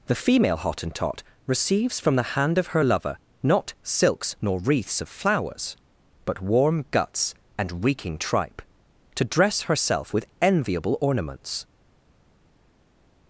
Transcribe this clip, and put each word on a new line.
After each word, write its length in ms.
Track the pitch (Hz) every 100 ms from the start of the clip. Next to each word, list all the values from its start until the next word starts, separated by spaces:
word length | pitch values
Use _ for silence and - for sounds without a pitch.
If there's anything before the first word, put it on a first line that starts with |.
The 100 | -
female 420 | 120 - 254 117 80
Hottentot 640 | 85 78 82 - 78 - - _
receives 540 | - 131 - 196 247 -
from 160 | 156
the 200 | 131 117
hand 220 | - 143 170
of 100 | 170
her 160 | 160
lover, 360 | 135 95 76 67 _ _
not 300 | 131 170 - -
silks 520 | - - 165 - - -
nor 200 | 104 92
wreaths 420 | 101 147 95 -
of 80 | -
flowers, 640 | - 196 202 82 - - - _ _ _ _ -
but 160 | 90
warm 440 | 92 117 147 160 135
guts 440 | 110 - - - - _ -
and 260 | 92 87
reeking 340 | 113 135 92 78
tripe, 440 | - 110 85 - - _ _ _ _ -
to 80 |
dress 380 | 120 151 202 -
herself 520 | - 156 - 85 67
with 120 | 104 - _
enviable 580 | 180 180 120 87 87 127
ornaments. 640 | 139 127 76 67 - - - _ _ _ _ _ _ _ _ _ _ _ _ _ _ _